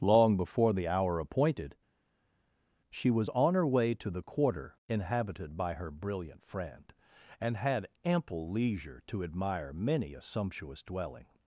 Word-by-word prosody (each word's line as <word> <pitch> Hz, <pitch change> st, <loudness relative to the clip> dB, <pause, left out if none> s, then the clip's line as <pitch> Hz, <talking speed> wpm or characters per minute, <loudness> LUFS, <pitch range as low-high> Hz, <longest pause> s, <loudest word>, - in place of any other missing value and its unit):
Long 110 Hz, +2 st, +9 dB
before 110 Hz, +5 st, +3 dB
the 90 Hz, -3 st, -1 dB
hour 90 Hz, -1 st, +2 dB
appointed, 130 Hz, -, +1 dB, 1.2 s
she 125 Hz, -, +1 dB
was 115 Hz, -3 st, +3 dB
on 140 Hz, +8 st, +4 dB
her 180 Hz, -4 st, +4 dB
way 120 Hz, -3 st, +4 dB
to 105 Hz, -1 st, -6 dB
the 90 Hz, 0 st, -6 dB
quarter 145 Hz, -4 st, 0 dB
inhabited 105 Hz, -7 st, -2 dB
by 90 Hz, -2 st, -2 dB
her 80 Hz, 0 st, -8 dB
brilliant 85 Hz, -1 st, -7 dB
friend; -, -, -9 dB, 0.5 s
and 115 Hz, 0 st, -1 dB
had 125 Hz, -6 st, 0 dB, 0.2 s
ample 140 Hz, -, 0 dB
leisure 110 Hz, -5 st, -2 dB
to 100 Hz, -, -4 dB
admire 90 Hz, -3 st, -3 dB
many 100 Hz, -, 0 dB
a 65 Hz, -, -15 dB
sumptuous 85 Hz, -9 st, -6 dB
dwelling. 85 Hz, -10 st, -7 dB
100 Hz, 145 wpm, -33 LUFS, 85-120 Hz, 1.2 s, Long